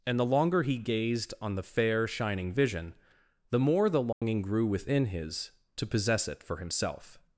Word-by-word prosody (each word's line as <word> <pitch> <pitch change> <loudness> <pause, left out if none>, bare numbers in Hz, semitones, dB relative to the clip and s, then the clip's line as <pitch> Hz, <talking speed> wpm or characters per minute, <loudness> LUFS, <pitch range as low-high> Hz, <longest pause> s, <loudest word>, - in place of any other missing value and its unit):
And 125 -1 +1
the 125 - +4
longer 160 +8 +4
he 140 -3 0
gazed 115 0 -1
on 105 -2 -4
the 95 - -4
fair, 110 +3 +1
shining 95 -6 -3
vision, 90 -12 0 0.5
the 120 - +2
more 170 +11 +5
the - - +3
longing 115 -2 -1
grew 105 +4 +1
within 130 +7 +1
his 80 -4 -6 0.2
to - - -4
possess 110 0 +2
it - - -9
for - - -6
himself. 85 -2 -4
115 Hz, 180 wpm, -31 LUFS, 100-125 Hz, 0.5 s, more